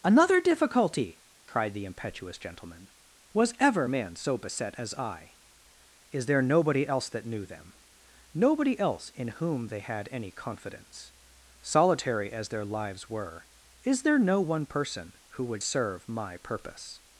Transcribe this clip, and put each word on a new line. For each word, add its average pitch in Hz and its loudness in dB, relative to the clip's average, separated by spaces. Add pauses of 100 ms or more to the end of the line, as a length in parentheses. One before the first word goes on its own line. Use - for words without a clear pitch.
'Another 349 8
difficulty!' 240 2 (240)
cried 110 -2
the 101 -6
impetuous 92 -10
gentleman. 87 -14 (440)
'Was 233 2
ever 208 4
man 120 -2
so 131 -2
beset 104 -6
as 113 -8
I? 110 -10 (720)
Is 131 -4
there 139 4
nobody 143 4
else 135 -2
that 110 -8
knew 110 -6
them, 82 -18 (560)
nobody 277 2
else 151 -2
in 117 -6
whom 143 -2
they 104 -8
had 104 -8
any 113 -8
confidence? - -12 (480)
Solitary 131 2
as 113 -8
their 107 -4
lives 101 -6
were, 92 -8 (340)
is 254 0
there 302 4
no 196 4
one 156 0
person 107 -6 (140)
who - -6
would 110 -6
serve 107 -4
my 107 -6
purpose? - -10 (200)